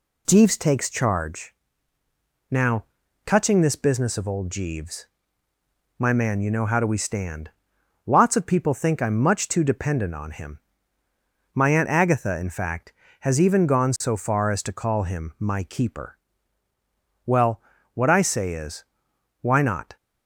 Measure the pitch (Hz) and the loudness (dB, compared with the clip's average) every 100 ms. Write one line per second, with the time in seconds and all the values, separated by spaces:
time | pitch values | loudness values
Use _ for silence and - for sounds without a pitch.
0 | _ _ - 190 220 - 160 135 - - | _ _ 4 6 6 4 0 0 -2 -2
1 | 120 90 80 85 - _ _ _ _ _ | 0 0 -4 -10 -18 _ _ _ _ _
2 | _ _ _ _ _ 131 127 113 _ _ | _ _ _ _ _ 0 0 0 _ _
3 | _ _ - 208 - 196 156 - 143 127 | _ _ 0 2 4 4 2 2 0 0
4 | 120 - 101 98 90 98 87 78 80 - | -2 -4 -6 -6 -6 -6 -6 -6 -10 -14
5 | - _ _ _ _ _ _ _ _ _ | -16 _ _ _ _ _ _ _ _ _
6 | 123 120 113 101 104 110 107 117 113 107 | 0 2 0 -2 -2 -2 0 0 0 -2
7 | - 104 92 78 78 _ _ _ _ _ | -4 -6 -6 -10 -14 _ _ _ _ _
8 | - 147 233 233 - 180 151 135 165 156 | 0 4 4 2 0 0 0 -2 -2 -2
9 | 117 107 143 208 - 180 143 - 147 143 | 0 2 2 0 -2 0 0 0 -2 -2
10 | 92 80 78 - 76 73 _ _ _ _ | -2 -6 -12 -12 -14 -16 _ _ _ _
11 | _ _ _ _ _ 131 135 156 160 156 | _ _ _ _ _ 0 2 2 2 2
12 | 180 151 104 85 90 - 90 82 - _ | 2 2 0 -4 -6 -6 -6 -6 -12 _
13 | _ _ 135 131 185 196 165 131 127 127 | _ _ -2 2 4 4 2 2 2 -2
14 | 131 107 - 104 104 104 - - 113 107 | -2 -4 -2 0 0 -2 -6 -6 -4 -2
15 | 90 87 80 - 104 98 85 - 120 73 | -2 -4 -8 -6 -4 -4 -6 -4 -4 -4
16 | 62 _ _ _ _ _ _ _ _ _ | -14 _ _ _ _ _ _ _ _ _
17 | _ _ - 123 117 110 _ _ _ - | _ _ 0 2 2 0 _ _ _ -2
18 | 127 180 185 - 92 82 76 - _ _ | 2 4 2 -2 -4 -6 -8 -12 _ _
19 | _ _ _ _ 117 135 135 85 - - | _ _ _ _ 0 2 2 -2 -8 -20
20 | _ _ | _ _